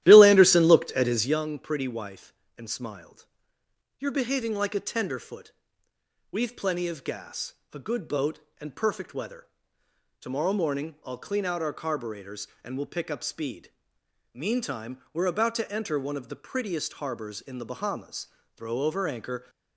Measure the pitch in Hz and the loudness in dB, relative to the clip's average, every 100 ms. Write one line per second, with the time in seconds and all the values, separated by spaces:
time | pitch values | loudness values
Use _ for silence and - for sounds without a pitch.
0 | 165 214 202 202 180 175 165 165 - 135 | 12 12 12 10 8 8 8 6 6 -2
1 | 120 120 117 151 156 151 - 147 131 113 | 0 0 -2 -2 -4 -10 -6 -6 -4 -8
2 | 101 98 - _ _ - 113 - 120 98 | -10 -14 -20 _ _ -18 -12 -10 -10 -12
3 | 82 - - _ _ _ _ _ _ _ | -18 -20 -20 _ _ _ _ _ _ _
4 | 277 247 233 269 226 208 202 202 - 226 | -4 -4 -2 -2 -2 -2 -2 -4 -4 -4
5 | 196 127 - 107 - _ _ _ _ _ | -4 -6 -8 -16 -16 _ _ _ _ _
6 | _ _ _ 202 240 - 196 175 175 156 | _ _ _ -4 -4 -4 -4 -2 -4 -6
7 | - 107 85 - - _ _ 147 131 233 | -8 -8 -12 -12 -12 _ _ -14 -6 -6
8 | 151 143 147 160 _ _ 151 - 220 - | -4 -2 -2 -6 _ _ -14 -2 -4 -2
9 | 170 135 107 85 _ _ _ _ _ _ | -10 -8 -10 -14 _ _ _ _ _ _
10 | _ _ 131 131 170 208 160 139 156 151 | _ _ -8 -4 -2 0 -2 -2 -6 -12
11 | - 127 - 208 190 175 160 143 160 147 | -12 -12 -6 -4 -4 -4 -4 -6 -6 -4
12 | 120 104 98 104 - _ 110 131 139 175 | -6 -10 -12 -14 -14 _ -10 -8 -6 -6
13 | 165 147 - - 143 90 - _ _ _ | -6 -8 -8 -8 -8 -8 -18 _ _ _
14 | _ _ _ 120 175 247 - 120 113 127 | _ _ _ -10 -4 -4 -4 -8 -10 -14
15 | _ 160 185 165 226 226 - 208 214 147 | _ -4 -2 0 -2 -2 -6 -6 -4 -4
16 | 135 143 120 139 - 254 214 160 - - | -4 -6 -8 -14 -8 -8 -4 -6 -6 -8
17 | 143 110 107 104 - 127 117 123 208 143 | -8 -8 -10 -12 -12 -12 -10 -6 -6 -6
18 | - - - _ _ _ 113 120 151 170 | -10 -16 -16 _ _ _ -6 -4 -2 -2
19 | 180 120 104 123 - _ _ | -4 -6 -8 -10 -10 _ _